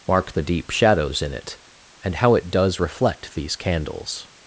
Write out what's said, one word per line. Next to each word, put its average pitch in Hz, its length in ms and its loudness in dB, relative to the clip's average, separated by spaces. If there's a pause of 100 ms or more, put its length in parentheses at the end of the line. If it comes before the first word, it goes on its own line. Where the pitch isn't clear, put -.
Mark 92 240 2
the 85 100 -2
deep 80 280 -2
shadows 80 520 2
in 71 120 -4
it. - 240 -12 (460)
And 92 120 -2
how 123 180 4
it 87 160 2
does 92 320 2
reflect - 540 -2
these 73 220 -6
candles!" - 720 -4 (180)